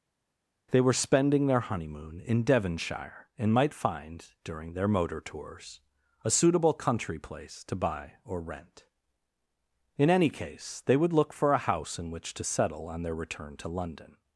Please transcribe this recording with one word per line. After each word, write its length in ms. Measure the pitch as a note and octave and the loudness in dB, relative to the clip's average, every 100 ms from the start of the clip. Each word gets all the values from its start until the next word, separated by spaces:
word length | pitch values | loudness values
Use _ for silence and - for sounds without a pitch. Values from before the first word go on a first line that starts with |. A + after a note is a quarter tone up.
| _ _ _ _ _ _ _ | _ _ _ _ _ _ _
They 100 | C3 | 4
were 120 | B2+ | 6
spending 540 | A#2+ - C#3 C#3+ C#3+ C#3 | 2 2 4 4 4 4
their 140 | B2 | 2
honeymoon 600 | - F#2+ D#2 D2+ D#2 E2+ | 2 -6 -6 -10 -12 -12
in 200 | A#2 A#2 | 0 0
Devonshire, 880 | A#2 B2+ F#2+ E2 - C#2 C#2 - - - | 4 2 2 -4 -6 -8 -10 -16 -20 -2
and 160 | G#2 | 2
might 200 | A#2 D3 | 4 2
find, 520 | - - D#2+ D#2 E2+ - _ | 0 -4 -4 -10 -14 -16 _
during 300 | - D#2+ D#2+ | -12 -10 -8
their 140 | F2 G2+ | -2 2
motor 340 | G2+ E2+ D#2+ | 2 2 -4
tours, 580 | - D2+ D2 - - - _ _ _ _ | -10 -12 -14 -16 -18 -20 _ _ _ _
a 60 | A#2 | 0
suitable 420 | - E3+ E3+ D#3+ | 4 6 6 2
country 460 | D3 - A#2 - D#2+ | 2 0 0 -4 -8
place 440 | - D2 D2+ - | -10 -16 -16 -18
to 100 | - | -8
buy 400 | F#2+ F2+ D2+ C#2+ _ | -2 -2 -4 -10 _
or 160 | - F2+ | -10 -8
rent. 440 | E2+ C#2+ - - _ _ _ _ _ _ _ _ _ _ _ - | -8 -12 -14 -20 _ _ _ _ _ _ _ _ _ _ _ 2
In 120 | D3 | 4
any 200 | F#3 D#3+ | 6 4
case, 540 | - D2+ - - - | 0 -10 -10 -14 -6
they 120 | - C3+ | 2 4
would 160 | E3+ | 4
look 200 | D#3+ D3+ | 4 2
for 200 | - D3 | 0 2
a 120 | C3+ | 2
house 340 | - E2+ D2 - | 2 -2 -4 -8
in 120 | E2+ | -8
which 220 | E2 - | -8 -10
to 80 | - | -8
settle 440 | - - G2+ D2+ D#2+ | -4 0 0 -2 -8
on 160 | E2+ | -6
their 120 | E2+ | -4
return 400 | D#2+ E2 - D2+ C#2+ | -4 -6 -10 -12 -10
to 120 | E2+ | -8
London. 480 | F2 F2 D2 - _ _ | -6 -6 -10 -18 _ _